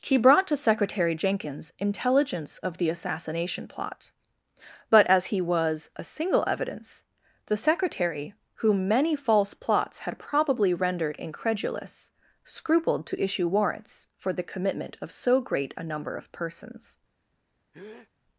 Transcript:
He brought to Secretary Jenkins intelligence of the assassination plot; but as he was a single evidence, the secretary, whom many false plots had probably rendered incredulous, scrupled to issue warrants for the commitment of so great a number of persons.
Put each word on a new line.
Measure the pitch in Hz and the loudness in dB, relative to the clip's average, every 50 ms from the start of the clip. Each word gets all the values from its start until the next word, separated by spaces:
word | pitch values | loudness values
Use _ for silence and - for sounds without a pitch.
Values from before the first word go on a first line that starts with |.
| - | 2
He | - 269 | 2 2
brought | 254 220 254 277 359 381 | 6 8 8 6 6 4
to | - 302 | 2 0
Secretary | 277 - 233 214 220 208 196 - 214 170 170 165 | 2 4 2 4 2 0 -2 0 0 0 0 0
Jenkins | 160 - 190 196 190 - 151 - 151 160 - - | 0 0 0 0 -2 -4 -8 -6 -6 -8 -8 -6
intelligence | - 208 202 202 - - 254 262 277 294 269 - 170 156 - - | -4 -2 -2 -2 0 0 4 4 4 4 2 -2 -4 -4 -4 -6
of | - - 185 170 - | -4 -4 -6 -2 0
the | 180 156 | 0 0
assassination | 175 - - - 160 165 - - 165 165 175 - - - 147 | 0 -2 -4 -4 -4 -4 -4 -4 -2 -2 -2 -4 -4 -6 -8
plot; | - - - - - - _ - - _ _ _ _ _ _ _ _ _ _ - - - - _ _ | -10 -8 -8 -8 -8 -6 _ -12 -12 _ _ _ _ _ _ _ _ _ _ -20 -20 -20 -20 _ _
but | - 214 - | 6 6 8
as | - 190 185 180 | 8 4 4 4
he | - 220 190 | 0 0 0
was | 180 165 175 165 160 160 160 156 - - _ | 0 2 2 2 2 2 0 -2 -4 -6 _
a | - 170 | -8 -8
single | - - - 320 381 330 226 - | -6 -4 -4 0 2 2 2 2
evidence, | - 127 - 147 - - - 226 - - - - _ _ _ _ _ _ _ _ | 2 0 0 -2 -6 -6 -8 -10 -10 -12 -12 -14 _ _ _ _ _ _ _ _
the | - 214 | -2 -2
secretary, | 208 - 302 330 330 381 339 - - 180 175 151 147 143 190 - _ _ _ _ | 2 2 2 2 2 0 -4 0 -2 -2 -2 -2 -6 -8 -10 -12 _ _ _ _
whom | - - 220 202 190 185 | 0 2 2 4 4 2
many | 190 214 254 302 330 311 | 2 2 2 2 2 0
false | 277 - - 220 214 202 - - | 0 2 4 4 4 4 2 -4
plots | _ - - 214 175 - - - - | _ 0 2 2 2 2 0 -6 -8
had | - 185 - | -6 -6 -8
probably | - - - - 294 311 302 254 214 208 185 180 | -8 -10 0 0 2 2 2 2 2 2 2 2
rendered | 175 185 180 185 170 165 151 - | 2 0 -2 0 0 -2 -4 -4
incredulous, | - - 165 156 - - 226 220 214 220 - - - - 190 - - - - _ _ _ _ _ _ _ | -6 -10 -10 -10 -4 -2 -2 -2 -2 -2 -4 -4 -6 -8 -8 -8 -8 -8 -10 _ _ _ _ _ _ _
scrupled | - - - - - - 339 330 - 147 143 156 | -14 -14 -10 0 2 2 4 4 2 0 0 -2
to | - - 180 190 | -4 -2 -2 -2
issue | 196 - - 175 170 | -2 0 0 0 2
warrants | 175 214 208 160 - - - - - - - _ _ | 2 2 2 0 -2 -4 -8 -8 -8 -8 -8 _ _
for | _ - 190 | _ -4 -4
the | 175 180 175 | -2 -2 -6
commitment | - - 185 180 - - - 139 131 - - | -6 -6 -2 -2 -2 -2 -2 -6 -8 -8 -10
of | 160 156 | -10 -10
so | - - - 247 247 262 | -8 -2 2 4 4 4
great | 240 - 175 139 143 131 - - | 4 0 -2 -2 -2 -4 -6 -8
a | 165 160 | -6 -6
number | 156 151 143 131 - | -6 -6 -6 -6 -8
of | - - - | -8 -10 -12
persons. | - - 170 165 - - - - - - - - - _ _ _ _ _ _ _ _ _ _ _ _ _ _ _ _ 156 190 427 440 - 226 _ _ _ _ _ _ | -8 -6 -6 -6 -6 -10 -12 -12 -10 -8 -8 -8 -8 _ _ _ _ _ _ _ _ _ _ _ _ _ _ _ _ -18 -16 -16 -16 -18 -20 _ _ _ _ _ _